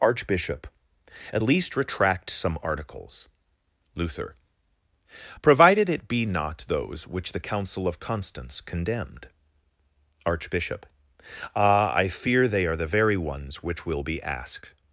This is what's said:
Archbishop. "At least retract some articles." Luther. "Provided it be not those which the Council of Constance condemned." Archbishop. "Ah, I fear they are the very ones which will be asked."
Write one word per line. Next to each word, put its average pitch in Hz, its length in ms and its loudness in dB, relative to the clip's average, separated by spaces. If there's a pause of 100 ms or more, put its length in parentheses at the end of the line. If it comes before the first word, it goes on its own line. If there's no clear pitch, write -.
Archbishop. 101 640 0 (640)
"At 107 100 0
least 147 360 2
retract 95 540 0
some 82 320 -2
articles." 73 640 -8 (680)
Luther. 85 400 -4 (1080)
"Provided 175 460 8
it - 200 -4
be 120 180 0
not 78 420 -4
those 67 380 -4
which 90 260 -6
the 92 80 -6
Council 98 460 -4
of 87 140 -2
Constance 92 600 -6
condemned." 85 680 -6 (1000)
Archbishop. - 600 -2 (680)
"Ah, 101 400 4
I 95 140 4
fear 127 400 2
they 98 180 2
are 82 100 0
the 82 100 -2
very 107 300 2
ones 71 460 -4
which - 240 -4
will 73 160 -2
be 71 200 -6
asked." - 520 -10 (180)